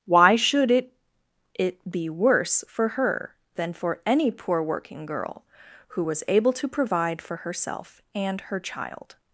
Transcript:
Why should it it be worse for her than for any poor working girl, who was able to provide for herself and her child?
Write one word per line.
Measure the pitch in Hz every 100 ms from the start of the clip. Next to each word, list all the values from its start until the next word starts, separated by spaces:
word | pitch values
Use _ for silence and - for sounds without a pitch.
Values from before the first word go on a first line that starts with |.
Why | - 170 175
should | 226 - 285 262
it | 247 254 _ _ _ _ _ _
it | - 185 185 180
be | 175 160
worse | 160 240 233 175 - -
for | - 226
her | 254 247 - - _ _
than | - 170
for | 170 175 -
any | - 277 277
poor | - - 170
working | 156 156 - 147
girl, | 151 147 - - _ _ - - _
who | -
was | 160 156 -
able | 202 233
to | 254 294
provide | - 247 175 170 165
for | - 175
herself | 175 175 - - - _ _
and | 208 196 190
her | - 190
child? | 185 131 64 - - - _